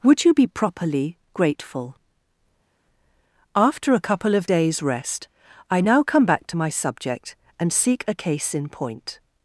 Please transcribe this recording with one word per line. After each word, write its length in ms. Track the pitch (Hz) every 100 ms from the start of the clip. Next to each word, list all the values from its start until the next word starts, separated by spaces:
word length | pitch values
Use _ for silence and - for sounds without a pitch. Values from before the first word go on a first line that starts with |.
would 220 | 247 302
you 80 | 339
be 140 | 302 254
properly 680 | - 208 - 170 143 147 - _
grateful? 600 | - 160 147 - 135 123 - _ _ _ _ _ _ _ _ _ _ _ _ _ _ _
After 380 | 202 240 - -
a 80 | 233
couple 340 | - 196 214
of 140 | 202 175
days' 340 | 175 160 160
rest 480 | 143 120 - - - _ _ - _
I 140 | 185
now 240 | 190 262
come 200 | 285 302
back 220 | 202 156 -
to 80 |
my 140 | 170 160
subject 640 | - 147 127 131 123 - - _ -
and 140 | 170
seek 300 | - 247 247 -
a 60 |
case 400 | - 180 147 -
in 160 | 156 147
point. 500 | - 131 110 - - _ _